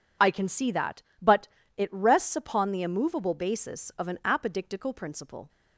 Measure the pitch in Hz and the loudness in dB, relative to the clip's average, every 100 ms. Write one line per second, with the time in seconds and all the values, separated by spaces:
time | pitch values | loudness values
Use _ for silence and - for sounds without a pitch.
0 | _ _ 202 - 190 - 262 170 - - | _ _ 2 2 -2 0 0 -2 -4 -8
1 | _ _ 180 208 - _ _ - 202 196 | _ _ 6 6 4 _ _ -6 -4 2
2 | 208 320 - 311 - 214 196 190 175 180 | 4 6 4 -4 -2 -2 0 -2 -2 0
3 | 311 320 185 156 180 220 - - - - | -2 -2 -2 -2 -2 -4 -6 -8 -10 -8
4 | 175 180 185 269 214 185 - 196 269 262 | -8 -4 -2 -2 -2 -6 -8 -8 -8 -8
5 | 160 - 143 135 147 _ _ | -10 -10 -12 -16 -16 _ _